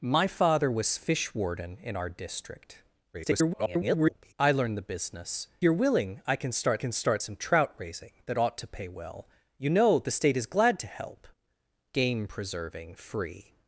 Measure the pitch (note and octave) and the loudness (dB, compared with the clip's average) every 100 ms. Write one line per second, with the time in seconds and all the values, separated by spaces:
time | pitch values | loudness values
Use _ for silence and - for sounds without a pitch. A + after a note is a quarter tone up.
0 | A#2+ D3 F3+ - F3 D#3 C#3 A2+ G#2 - | 2 2 2 4 4 4 2 2 0 0
1 | - E3 - A2 F#2 F2 F2 G2 A#2+ G2 | 0 -2 -2 -2 -2 -4 -8 -8 -6 -4
2 | F2+ F2 F2+ - - - - - _ _ | -4 -6 -8 -8 -10 -16 -16 -20 _ _
3 | _ F2 - C#3 D#3+ F3+ - F3 G3+ E3 | _ -8 -2 2 0 0 -2 0 0 2
4 | D#3 - - - C#3+ C3+ A#2+ G2+ F#2+ F2+ | 2 0 -20 0 2 4 0 -2 -4 -6
5 | - E2+ F2 - - _ E3+ E3 C4+ G#3+ | -6 -8 -6 -6 -8 _ 2 4 2 2
6 | G2 G2+ - C#3 C3 - C#3 A2+ B2+ - | 0 -6 -4 -2 0 0 0 0 -2 0
7 | - G#2+ - G2+ - E3+ C#3 - F2 - | 0 0 -2 -6 2 2 2 -4 -10 -10
8 | - _ - A#2+ A#2 - - - F2+ F#2 | -14 _ -4 0 0 -2 -12 -10 -10 -10
9 | E2 - - _ _ _ C3+ F3+ A#3 D3+ | -12 -12 -16 _ _ _ 0 4 6 4
10 | B2+ - D3 B2+ A#2 F#3+ A#3+ F#3+ - - | 2 2 2 2 0 2 4 2 -6 -10
11 | - - - _ _ _ _ _ _ C#3 | -12 -14 -20 _ _ _ _ _ _ 0
12 | B2+ A#2+ G2+ - F#2+ F2+ E2 F2 E2 E2 | 0 0 -4 -6 -6 -6 -6 -10 -14 -16
13 | - A2 E2 F#2 - _ | -8 -4 -4 -8 -20 _